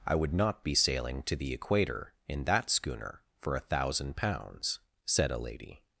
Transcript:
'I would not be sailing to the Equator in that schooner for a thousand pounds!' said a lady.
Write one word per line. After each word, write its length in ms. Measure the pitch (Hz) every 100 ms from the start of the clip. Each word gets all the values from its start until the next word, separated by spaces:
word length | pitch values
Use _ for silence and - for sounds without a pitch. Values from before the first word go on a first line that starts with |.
| -
'I 80 |
would 180 | 80 78
not 300 | 87 107 -
be 120 | 80
sailing 480 | 69 - 65 62 65
to 120 | -
the 180 | 69 69
Equator 600 | 64 - 104 80 55 - _ -
in 180 | 73
that 240 | 67 107 120
schooner 520 | - - 120 - - _ _
for 160 | -
a 60 | 67
thousand 540 | - 71 67 67 69
pounds!' 640 | - 104 95 50 50 - - _ _
said 260 | - - 71
a 60 | 60
lady. 460 | 58 60 - - _ _